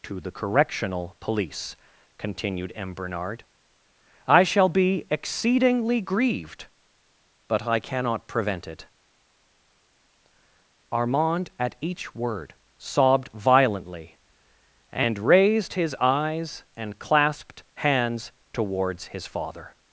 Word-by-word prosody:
"To - - -8
the - - -9
correctional 90 -1 -1
police," 105 -9 -4 0.4
continued 95 -2 -5
M. 95 -4 -8
Bernard. 90 +4 -7 0.8
"I 180 - +9
shall 190 +1 +4
be 190 -1 +2
exceedingly 240 - +2
grieved, 190 - -2 0.8
but 110 0 -1
I 115 -1 +2
cannot 120 0 -3
prevent 105 -6 -3
it." 80 -1 -13 2.0
Armand 155 +9 0
at 125 0 -2
each 175 +3 -6
word 115 - -6 0.2
sobbed 135 -1 +3
violently, 100 -9 +2 0.7
and 115 -3 0
raised 195 - +5
his 165 -6 -1
eyes 155 +5 0
and 105 -2 -9
clasped 150 -1 +1
hands 120 -5 0 0.2
towards 95 -5 -3
his - - -9
father. - - -9
120 Hz, 100 wpm, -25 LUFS, 100-160 Hz, 2.0 s, I